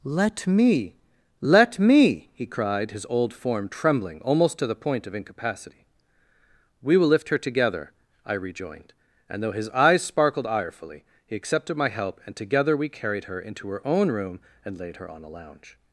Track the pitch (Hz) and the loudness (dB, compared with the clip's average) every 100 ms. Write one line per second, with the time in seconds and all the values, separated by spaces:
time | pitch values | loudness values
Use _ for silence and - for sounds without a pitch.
0 | 139 156 208 214 - 196 247 160 92 _ | -4 0 0 0 0 4 4 4 -2 _
1 | _ _ _ _ 127 190 240 - 208 294 | _ _ _ _ 6 6 6 4 6 8
2 | 233 85 _ - 120 - 104 101 107 104 | 6 4 _ -12 -8 -4 -2 -2 -4 -8
3 | - 120 117 - 127 110 101 - 160 139 | -4 -2 -2 -4 -4 -4 -6 -2 0 0
4 | 92 80 127 151 170 - 123 110 147 127 | -4 -8 0 2 2 0 -6 -4 -4 -4
5 | 98 101 98 98 113 95 - _ _ _ | -6 -10 -12 -8 -8 -8 -16 _ _ _
6 | _ _ _ _ _ _ _ _ 127 185 | _ _ _ _ _ _ _ _ 2 4
7 | 160 151 - 143 139 123 120 87 73 _ | 6 4 2 -4 -2 0 0 -2 -12 _
8 | _ _ - 101 92 87 90 78 - _ | _ _ -6 -6 -6 -10 -14 -14 -20 _
9 | _ _ _ 101 110 101 110 127 147 175 | _ _ _ -6 -6 -6 -4 4 4 4
10 | - - 151 143 117 110 85 - 82 76 | 0 0 0 0 -4 -4 -4 -10 -18 -18
11 | _ _ _ 107 - 156 - 151 135 123 | _ _ _ -10 -4 -4 -2 -4 -4 -2
12 | 98 - - - 101 139 143 147 151 - | -8 -8 -18 -12 0 0 2 0 -2 -6
13 | 110 101 - 92 104 107 101 98 135 175 | -6 -6 -6 -10 -10 -12 -10 -8 -2 0
14 | 196 107 95 90 _ _ 104 92 87 82 | 0 -2 -6 -10 _ _ -12 -10 -12 -12
15 | 87 80 78 85 78 69 - _ _ | -14 -14 -16 -16 -18 -20 -20 _ _